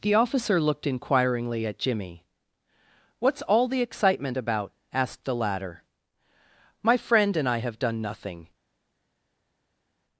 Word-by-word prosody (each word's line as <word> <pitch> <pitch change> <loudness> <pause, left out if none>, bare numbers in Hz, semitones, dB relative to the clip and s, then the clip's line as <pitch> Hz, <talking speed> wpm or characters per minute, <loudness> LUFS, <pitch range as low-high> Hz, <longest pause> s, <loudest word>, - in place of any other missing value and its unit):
The 210 0 +3
officer 230 -4 +3
looked 150 -1 0
inquiringly 125 -3 0
at 105 - -6
Jimmy. 95 -9 -4 0.9
"What's 265 +4 +1
all 230 +5 +4
the 255 0 0
excitement 190 - +1
about?" 110 -5 -2 0.2
asked 130 -1 -2
the 130 -2 -1
latter. 95 -6 -4 1.0
"My 235 +3 +5
friend 210 -5 +3
and 150 -4 +1
I 120 -1 +1
have 115 -1 -5
done 115 -3 -1
nothing." 100 -6 -8
125 Hz, 125 wpm, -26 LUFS, -, 1.0 s, My